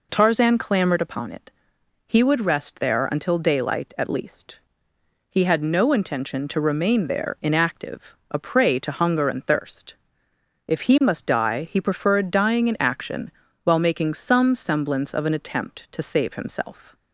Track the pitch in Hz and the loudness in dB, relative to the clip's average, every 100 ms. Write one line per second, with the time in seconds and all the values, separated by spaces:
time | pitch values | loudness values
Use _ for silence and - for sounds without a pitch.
0 | _ - 214 226 233 233 - 196 180 175 | _ 2 4 4 2 2 2 2 2 2
1 | 170 - 113 - - _ _ _ _ _ | -2 -6 -10 -12 -18 _ _ _ _ _
2 | _ 226 254 285 190 147 - - 131 113 | _ 4 4 2 2 0 -2 -4 0 0
3 | 135 151 - 175 160 143 120 110 - - | 0 -2 0 0 2 0 0 -4 -6 -6
4 | 131 139 - - - - _ _ _ _ | -2 -2 -6 -18 -20 -20 _ _ _ _
5 | _ _ _ 190 180 165 151 170 254 262 | _ _ _ 0 2 2 2 2 2 2
6 | 185 135 135 135 143 156 151 147 180 240 | 0 -6 -4 -6 -4 -2 0 0 0 0
7 | 147 - - - 156 156 165 - - - | 0 -2 -4 -4 0 2 0 -2 -12 -12
8 | - _ _ 156 - 254 220 127 - - | -16 _ _ -8 0 2 2 0 -4 -2
9 | 175 160 143 127 - 151 - - - - | 0 2 0 -2 -2 -2 -2 -18 -20 -20
10 | _ _ _ _ _ _ - 156 - 277 | _ _ _ _ _ _ -4 -2 4 4
11 | 262 165 - 120 113 117 165 196 190 180 | 4 0 0 0 0 -2 -4 -2 -2 -2
12 | 202 202 190 196 214 233 233 226 127 123 | 0 0 0 0 2 2 0 0 -2 -2
13 | - - - _ _ _ - 165 170 165 | -8 -8 -10 _ _ _ 0 2 2 0
14 | 156 151 - 247 254 254 - 151 147 135 | -4 -4 0 2 4 0 -2 -2 0 -2
15 | 143 - 151 156 - 131 - - - - | -2 -2 -2 -4 -4 -6 -6 -14 -12 -8
16 | - 160 117 - - - - - - _ | -2 -2 -2 -6 -8 -8 -10 -12 -20 _
17 | _ | _